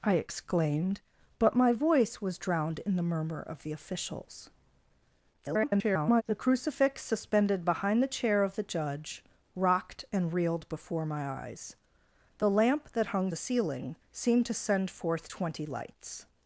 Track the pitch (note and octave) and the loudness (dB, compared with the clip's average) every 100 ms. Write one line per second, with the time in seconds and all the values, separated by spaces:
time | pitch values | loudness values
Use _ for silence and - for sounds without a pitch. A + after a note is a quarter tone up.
0 | - F#3 - - - F3 D#3 D3 F#3 G3 | 4 2 0 -10 -2 0 2 0 0 -4
1 | _ _ _ _ A3+ A#3+ B3+ A#3 D#4 D4+ | _ _ _ _ 4 6 4 4 4 4
2 | A3 - F#3+ F3 - E3 D#3 D#3 - F3+ | 2 -2 -6 -4 -2 -2 -2 -4 -2 0
3 | E3+ E3 D#3+ D#3 - D#3 D#3 D#3 - F3+ | 0 -2 -4 -6 -10 -10 -8 -10 -8 -8
4 | - - - - - _ _ _ _ _ | -6 -10 -12 -18 -20 _ _ _ _ _
5 | _ _ _ _ C#3 F#3 C#4+ G3+ A3 F#3 | _ _ _ _ -2 0 2 2 2 2
6 | D3+ A#3 A3+ G#3 - B3+ D#4 - C#4 C4+ | 4 2 2 -2 2 2 0 0 0 0
7 | - G#3+ - G#3 G3+ G3 E3+ E3 G3 A3 | -4 -4 2 2 4 2 0 0 2 2
8 | C4+ - A#3 G#3 G3 G3+ G3+ E3+ D3+ C#3+ | 0 0 0 2 2 -2 -4 -4 -4 -6
9 | D#3 - _ _ _ - F#3 F3+ - - | -10 -14 _ _ _ 0 2 2 -2 -18
10 | - G3+ F3 F3 E3+ E3 - D#3 - E3 | -4 -2 0 0 0 0 -6 -10 -4 -4
11 | D#3 D3+ C#3 C3 B2 A2+ - - _ _ | -2 -4 -4 -6 -10 -12 -16 -18 _ _
12 | _ _ _ _ G#3+ G3+ A#3 D4 - A3+ | _ _ _ _ 2 6 4 2 -2 -2
13 | G#3+ G3 F#3 E3 - B3 F#3 C3 C#3+ D#3+ | 0 0 0 -4 -2 0 0 -4 -6 -10
14 | _ - A#3+ A#3+ A#3 A3+ - G3 F#3+ - | _ -4 2 4 2 -2 0 0 0 -4
15 | E3+ E3 - - F3 D#3 D3+ A#2 A2 _ | -2 -2 -6 -6 -6 -4 -8 -8 -10 _
16 | - - - _ | -16 -16 -18 _